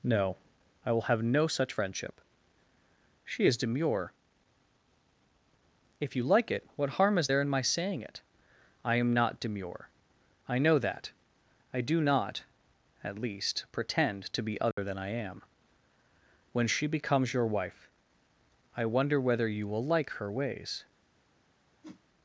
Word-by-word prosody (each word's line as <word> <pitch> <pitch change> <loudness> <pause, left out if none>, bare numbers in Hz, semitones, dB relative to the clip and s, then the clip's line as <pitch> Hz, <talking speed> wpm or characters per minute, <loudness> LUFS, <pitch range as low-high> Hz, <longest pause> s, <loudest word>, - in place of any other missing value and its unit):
No; 100 -6 +2 0.5
I - - +1
will 115 -1 +2
have 120 -1 +2
no 135 +7 +4
such 130 -5 0
friendship! 95 -3 -4 1.0
She - - +3
is 120 - +6
demure. 125 +7 0 1.9
If 145 - -4
you 125 - +1
like 220 - +5
it, - - -2
what 140 -2 0
harm 195 +5 +4
is 150 -6 +2
there 135 +1 +4
in 140 - -1
my 135 -1 +2
saying 175 +8 +1
it? - - -13 0.6
I 115 - +2
am 120 0 +3
not 120 -1 +2
demure. 100 -6 -7 0.6
I 125 - 0
know 155 +3 +6
that. - - -4 0.6
I 125 - +1
do 160 +7 +1
not, 140 -3 +2 0.6
at 100 +1 -7
least, 100 -5 -2
pretend 100 -2 -1
to - - 0
be 110 -2 -4
other 110 -3 0
than 100 -1 -5
I 95 +1 -5
am. 105 -6 -6 1.1
When 120 -1 +2
she 150 +6 +2
becomes 140 -5 +1
your 120 -3 +2
wife, 105 -2 -4 0.9
I 115 -1 -1
wonder 135 +5 +3
whether 120 -2 +2
you 105 -1 -3
will 110 +4 -2
like 160 -1 +2
her 100 -2 -6
ways?" 135 +2 -4
120 Hz, 145 wpm, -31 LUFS, 110-140 Hz, 1.9 s, is